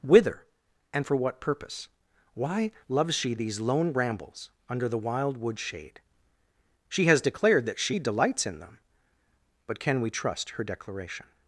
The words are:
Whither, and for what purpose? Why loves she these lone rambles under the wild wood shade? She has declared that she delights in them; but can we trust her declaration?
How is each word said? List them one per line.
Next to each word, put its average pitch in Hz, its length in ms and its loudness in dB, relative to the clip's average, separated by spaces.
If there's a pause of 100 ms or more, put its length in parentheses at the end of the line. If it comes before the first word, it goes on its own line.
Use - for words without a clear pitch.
Whither, 147 420 6 (460)
and 143 140 0
for 139 140 2
what 127 240 -2
purpose? - 480 -6 (440)
Why 190 380 -2 (160)
loves 156 300 0
she 120 180 -2
these 110 240 -4
lone 139 340 0
rambles 123 560 -4 (200)
under 123 180 -2
the 117 120 -2
wild 127 380 -2
wood 113 220 -4
shade? - 420 -10 (880)
She 180 180 2
has 156 140 8
declared 143 460 2
that 101 140 -4
she 196 180 0
delights 127 480 0
in 82 140 -8
them; 95 180 -20 (880)
but 113 140 -6
can 131 200 0
we 113 80 -2
trust - 420 -4
her - 120 -8
declaration? 98 640 -10 (220)